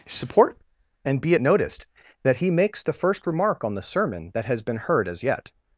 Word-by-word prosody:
support -, -, +3 dB, 0.5 s
And 135 Hz, -1 st, 0 dB
be 165 Hz, +4 st, +2 dB
it 170 Hz, -, +6 dB
noticed -, -, +2 dB, 0.4 s
that 130 Hz, -1 st, +4 dB
he 185 Hz, +1 st, 0 dB
makes 185 Hz, +5 st, +2 dB
the 160 Hz, -, -1 dB
first 185 Hz, +3 st, -1 dB
remark 175 Hz, -, 0 dB
on 105 Hz, -2 st, -3 dB
the 95 Hz, -, -7 dB
sermon 85 Hz, 0 st, -3 dB
that 115 Hz, -1 st, -2 dB
has 120 Hz, -3 st, -2 dB
been 120 Hz, 0 st, -4 dB
heard 110 Hz, -4 st, 0 dB
as 85 Hz, -1 st, -9 dB
yet. -, -, -2 dB
135 Hz, 210 wpm, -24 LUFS, 110-175 Hz, 0.5 s, it